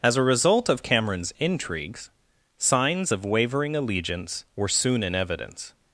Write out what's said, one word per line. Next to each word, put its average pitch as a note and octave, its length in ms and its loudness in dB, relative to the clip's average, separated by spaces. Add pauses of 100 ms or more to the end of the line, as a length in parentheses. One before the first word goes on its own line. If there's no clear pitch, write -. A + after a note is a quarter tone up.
As A#2+ 140 4
a C3 60 2
result D#3+ 440 4
of C3 140 2
Cameron's G#2 560 0
intrigues, F2 720 -4 (480)
signs D3 560 0
of G2+ 140 -2
wavering B2 500 0
allegiance F2+ 720 -4 (100)
were G2+ 120 -2
soon B2+ 340 0
in F2+ 120 -2
evidence. F2+ 600 -4 (200)